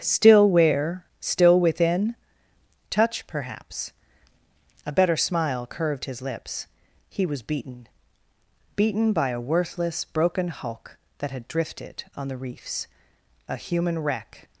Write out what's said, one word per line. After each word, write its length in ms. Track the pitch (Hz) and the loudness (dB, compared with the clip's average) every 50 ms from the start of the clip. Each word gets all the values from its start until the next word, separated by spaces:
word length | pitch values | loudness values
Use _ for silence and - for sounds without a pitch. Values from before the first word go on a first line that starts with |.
| - | -4
Still 460 | - - - - 220 220 208 208 202 | -4 -4 6 8 10 10 10 8 6
where 560 | 180 170 165 160 - 143 147 165 180 185 _ _ _ _ | 6 6 6 6 4 2 0 -2 -4 -8 _ _ _ _
still 400 | - - - - 180 175 175 180 | -8 -8 2 4 6 6 6 6
within 560 | 175 170 160 - 170 165 175 185 208 226 233 _ _ _ _ _ _ _ _ _ _ _ _ _ _ _ | 4 2 2 2 0 0 2 0 -2 -4 -6 _ _ _ _ _ _ _ _ _ _ _ _ _ _ _
touch 380 | - 208 226 233 - - - | 0 0 0 0 0 -10 -12
perhaps? 640 | - - 151 123 127 110 - - _ - - - - _ _ _ _ _ _ _ _ _ _ _ _ _ _ _ _ _ _ _ | -8 -8 -8 -8 -8 -12 -14 -14 _ -12 -12 -12 -12 _ _ _ _ _ _ _ _ _ _ _ _ _ _ _ _ _ _ _
A 80 | 156 | -2
better 240 | 143 185 190 170 165 | 2 2 2 2 2
smile 520 | 147 - - 180 170 160 147 127 123 123 | -2 -2 -2 0 -2 0 0 -2 -4 -6
curved 380 | - - - 165 156 147 131 - | -8 -6 -4 -4 -4 -2 -4 -6
his 180 | 139 127 117 127 | -10 -10 -8 -6
lips. 420 | 135 117 - _ - - - - _ _ _ _ _ _ _ _ | -6 -6 -8 _ -12 -12 -12 -12 _ _ _ _ _ _ _ _
He 180 | _ - - 190 | _ -4 -4 -2
was 180 | 160 147 131 117 | -2 -2 -6 -4
beaten 440 | - 151 139 - 131 123 123 120 _ _ _ _ _ _ _ _ _ _ _ _ _ _ _ _ _ _ | -6 -6 -6 -6 -10 -14 -16 -18 _ _ _ _ _ _ _ _ _ _ _ _ _ _ _ _ _ _
beaten 380 | - 208 226 - 208 226 220 202 | 0 0 0 2 0 0 2 2
by 160 | 170 139 127 | 0 0 0
a 100 | 123 120 | -2 -4
worthless, 680 | 120 127 156 175 175 - - 175 170 170 160 - - | -2 0 0 0 0 -2 -4 -4 -4 -4 -4 -6 -10
broken 420 | _ _ 156 160 175 - - 180 | _ _ 0 0 2 0 -2 -4
hulk 500 | 175 156 - - 120 117 - _ - - _ _ _ _ _ | -4 -6 -8 -8 -8 -8 -10 _ -20 -20 _ _ _ _ _
that 100 | - 135 | -8 -8
had 180 | 131 127 117 | -8 -10 -12
drifted 560 | - - 165 160 - - - 127 - - - - _ _ | -4 -4 -4 -4 -4 -8 -14 -14 -12 -12 -16 -16 _ _
on 120 | - 139 139 | -8 -8 -8
the 80 | 131 | -8
reefs 500 | 123 131 127 123 - - - - - - _ _ _ _ _ _ _ _ _ _ _ _ | -8 -8 -10 -10 -12 -12 -10 -8 -8 -10 _ _ _ _ _ _ _ _ _ _ _ _
a 100 | - 139 | -8 -8
human 420 | 120 - - 170 170 175 175 170 165 | -8 -4 -4 -2 0 0 0 -2 -2
wreck! 480 | 151 151 131 113 - _ - - - _ _ _ | -2 -4 -4 -4 -8 _ -20 -20 -20 _ _ _